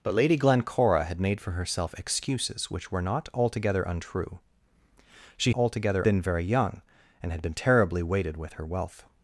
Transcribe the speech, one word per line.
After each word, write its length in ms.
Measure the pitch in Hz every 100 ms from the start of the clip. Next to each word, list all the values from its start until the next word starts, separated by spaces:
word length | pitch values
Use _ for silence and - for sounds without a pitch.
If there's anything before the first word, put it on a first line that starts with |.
But 120 | 107
Lady 200 | 101 151
Glencora 680 | 156 135 127 - - 120 82
had 140 | 80 85
made 180 | 95 101
for 120 | -
herself 420 | 90 90 - 85 -
excuses 720 | - - - 127 - 107 -
which 200 | 92 -
were 100 | 92
not 280 | 90 131 -
altogether 500 | 123 120 117 107 95
untrue. 560 | 87 85 - 92 - 90 _ _ _ _ _ _ _ - - -
She 160 | 127
altogether 500 | 113 120 113 107 95
been 180 | 110 98
very 240 | 90 85
young, 360 | 87 127 101 - _ _ _ _
and 80 | 90
had 100 | 82
been 140 | 82
terribly 480 | 80 - 127 92 87
weighted 340 | 85 98 82 80
with 180 | 78
her 100 | -
wealth. 400 | 78 90 80 - - _